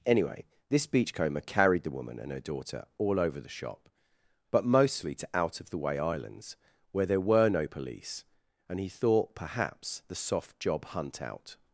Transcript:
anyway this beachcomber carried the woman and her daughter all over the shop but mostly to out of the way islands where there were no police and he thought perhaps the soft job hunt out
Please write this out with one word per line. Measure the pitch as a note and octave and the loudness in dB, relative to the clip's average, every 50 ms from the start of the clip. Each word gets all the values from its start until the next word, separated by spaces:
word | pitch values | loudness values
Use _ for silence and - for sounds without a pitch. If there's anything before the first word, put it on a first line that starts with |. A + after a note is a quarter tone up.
| _ | _
anyway | B2 A#2+ A2+ E2+ C#2 - - - _ _ _ _ _ | 4 4 4 4 0 -4 -12 -16 _ _ _ _ _
this | C3+ D3 C#3+ | 0 0 0
beachcomber | - - C3 A#2 - - - E2 D#2 D2 D2 | 2 2 2 2 0 0 -2 -2 0 0 -4
carried | - - - G#2+ G2 F#2+ F#2 E2+ - | -6 -2 4 6 6 6 6 4 0
the | D#2+ | -4
woman | C2 C2+ B1 A#1 A#1+ A1+ | -6 -6 -8 -8 -10 -10
and | A#1 C#2+ | -10 -8
her | C#2 C2+ | -8 -8
daughter | B1 - D2 C2+ C2 - - A#1+ - _ _ | -6 -6 -6 -6 -6 -8 -10 -12 -12 _ _
all | - G#2+ G2+ G2+ F#2+ | -2 0 2 4 4
over | F2 E2 C2+ C#2+ | 2 2 0 -4
the | - - | -12 -12
shop | - - - A#1 G1+ _ _ _ _ _ _ _ _ _ _ _ _ _ _ _ | -12 -8 -8 -8 -8 _ _ _ _ _ _ _ _ _ _ _ _ _ _ _
but | - G#2+ G2 | -4 -2 2
mostly | B2 B2 C3 C#3 C3+ - - - D#2+ C#2 | 4 6 6 6 4 2 -6 -8 -8 -8
to | - - - - | -8 -10 -4 -2
out | F2+ E2+ E2 - - | -2 -2 -2 -4 -10
of | - - | -12 -8
the | - D#2+ | -8 -4
way | C#2+ C#2+ C#2+ C#2+ | -4 -2 -2 0
islands | D2+ E2 E2 D2 A1+ G#1 G1+ G1+ - - - _ _ _ _ _ _ _ | -2 -2 -2 -4 -6 -10 -14 -16 -18 -18 -20 _ _ _ _ _ _ _
where | - G2 F#2+ | 0 0 2
there | F2+ G2 F#2+ | 2 2 2
were | F#2 G2+ A2 A2 A2+ A2 | 4 6 6 6 6 6
no | F#2+ E2 D2+ | 4 2 0
police | D2 - D2+ C2+ B1+ A1+ G1+ - - - - - _ _ _ _ _ _ _ _ - | -2 -6 -8 -8 -8 -10 -12 -12 -14 -14 -14 -16 _ _ _ _ _ _ _ _ -8
and | F#2 F#2 | -6 -6
he | G2 F#2 | -6 -6
thought | - - - A#2 A2 A2 - - _ | -4 0 4 4 6 4 4 0 _
perhaps | - F2 D#2 - A#2+ G2+ - - _ - - - - _ _ | -12 -12 -8 -2 -2 -2 -2 -4 _ -12 -12 -12 -12 _ _
the | F2+ | -10
soft | - - - - E2+ - - _ _ | -8 -4 -2 -2 -2 -2 -6 _ _
job | - F#2+ D#2+ D2+ - | -2 -2 -2 -2 -4
hunt | - - F2+ D2+ C#2 - - | -6 -6 -6 -6 -6 -8 -8
out | C#2 A1+ G1+ G1+ _ - - _ _ _ | -10 -10 -10 -12 _ -20 -20 _ _ _